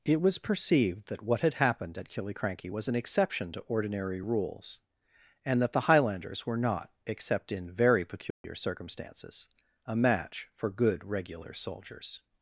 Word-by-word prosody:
It 155 +1 +3
was 190 +2 +5
perceived 120 - +3
that - - -7
what 120 +2 0
had 160 -2 +3
happened 115 - +1
at - - -10
Killiecrankie 95 -2 -6
was 105 +3 -3
an 125 - 0
exception 120 - +3
to - - -8
ordinary 100 -4 -3
rules, 110 +3 -3 0.6
and 125 -2 +2
that 120 - +1
the - - +2
Highlanders 105 - +3
were 115 -1 -2
not, 115 -7 -1
except - - +1
in 90 -3 -6
very 120 -3 +5
peculiar - - -11
circumstances, - - -3 0.4
a 110 - -5
match 115 -8 +1
for 110 - -3
good 110 +3 +1
regular 90 -5 -7
soldiers. - - -2
110 Hz, 155 wpm, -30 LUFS, 95-125 Hz, 0.6 s, was